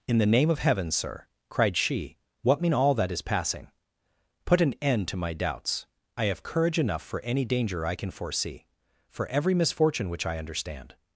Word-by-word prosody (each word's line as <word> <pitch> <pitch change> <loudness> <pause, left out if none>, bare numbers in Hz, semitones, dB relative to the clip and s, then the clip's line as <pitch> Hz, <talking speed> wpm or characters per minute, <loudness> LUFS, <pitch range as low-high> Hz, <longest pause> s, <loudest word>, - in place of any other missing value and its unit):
"In 120 - +3
the 110 - +5
name 120 +9 +5
of 165 - +2
heaven, 90 -5 +1
sir," - - -2 0.2
cried - - +2
she, - - 0 0.3
"what 135 +5 +4
mean 170 -2 +2
all 140 +1 +4
that 95 -6 0
is 85 - -3
passing? - - -2 0.7
Put 175 0 +5
an 145 -8 +3
end 125 -10 +1
to - - -3
my 85 -2 -3
doubts; 80 - -3 0.3
I 115 - 0
have 95 -4 -2
courage 165 0 0
enough 100 - 0
for - - -6
any 130 +3 -1
danger 110 -10 -1
I 85 +2 -1
can 95 +1 -5
foresee, - - -4 0.4
for - - -5
every 145 +8 +2
misfortune 155 - +2
which 85 -1 -3
I 80 0 -3
understand. 75 -4 -7
115 Hz, 195 wpm, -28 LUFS, 90-145 Hz, 0.7 s, the